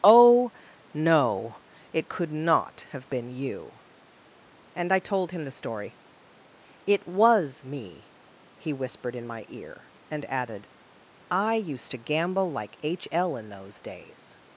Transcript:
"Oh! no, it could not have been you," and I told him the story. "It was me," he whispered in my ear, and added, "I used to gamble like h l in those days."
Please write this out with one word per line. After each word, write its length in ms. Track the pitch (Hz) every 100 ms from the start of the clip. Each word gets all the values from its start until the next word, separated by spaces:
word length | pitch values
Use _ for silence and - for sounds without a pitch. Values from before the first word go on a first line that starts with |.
"Oh! 480 | 202 233 240 240 247 - - - -
no, 640 | 147 160 160 123 101 113 - - - -
it 160 | - -
could 240 | - 165
not 540 | 151 160 147 - - -
have 200 | 139 -
been 200 | 127 120
you," 500 | 127 135 98 73 - - - - - - - - - -
and 180 | 180 175
I 60 | 190
told 340 | - 196 180
him 120 | 180
the 60 | 143
story. 460 | - 131 110 104 - - - - - - - - - -
"It 200 | 202 -
was 580 | 185 226 226 147 131
me," 500 | 131 139 98 73 - - - - - -
he 160 | 160
whispered 440 | 135 127 - 123 123
in 100 | 120
my 180 | 113 -
ear, 440 | 117 76 - - - -
and 140 | 151 -
added, 420 | 131 120 104 - - - - - - -
"I 260 | 180 214 226
used 340 | 185 131 -
to 80 | 120
gamble 520 | 117 151 175 185 185
like 280 | 135 104 -
h 260 | 151 175 -
l 240 | 160 185 131
in 120 | 107
those 320 | 98 98 101
days." 600 | 110 90 82 - - - -